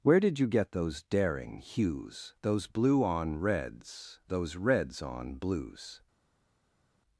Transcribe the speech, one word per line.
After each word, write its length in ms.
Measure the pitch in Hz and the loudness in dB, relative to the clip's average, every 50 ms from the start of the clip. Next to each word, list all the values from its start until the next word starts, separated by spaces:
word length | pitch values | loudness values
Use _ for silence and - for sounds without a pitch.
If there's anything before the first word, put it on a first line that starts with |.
| _ | _
Where 160 | 135 160 190 | 8 6 8
did 200 | 202 208 156 139 | 6 4 2 2
you 80 | 135 | 2
get 240 | 117 110 113 95 _ | 4 4 2 2 _
those 320 | - 92 85 82 76 - - | -2 -2 -2 -2 -2 -6 -6
daring 560 | _ - 98 98 87 73 65 62 57 55 55 | _ 2 2 2 2 0 -2 -6 -10 -12 -14
hues, 720 | - - - 120 107 87 76 67 53 52 - - - - _ _ | -16 -8 -2 0 0 0 0 -4 -8 -12 -16 -18 -18 -18 _ _
Those 240 | - 107 104 104 - | -2 -2 -2 -2 -2
blue 380 | - - 110 117 135 143 139 120 | -4 -2 2 2 4 4 4 2
on 340 | 92 85 82 80 80 78 | 2 0 0 -2 -2 -2
reds, 840 | 76 87 104 101 82 65 58 57 58 - - - - - - - _ _ - | 0 0 0 0 0 -2 -6 -10 -14 -18 -18 -18 -18 -18 -18 -20 _ _ -6
those 260 | 92 92 87 78 80 | -4 -4 -4 -4 -6
reds 440 | 90 95 123 131 104 76 65 64 - | -2 2 2 2 2 0 -4 -8 -10
on 360 | 76 67 62 62 60 64 67 | -10 -8 -8 -8 -8 -10 -10
blues? 680 | 65 92 92 95 80 64 53 - - - - - - _ _ _ _ _ _ _ _ _ _ _ _ _ _ _ _ _ _ _ _ _ _ _ | -6 -4 -2 -2 -2 -4 -8 -14 -16 -18 -18 -18 -20 _ _ _ _ _ _ _ _ _ _ _ _ _ _ _ _ _ _ _ _ _ _ _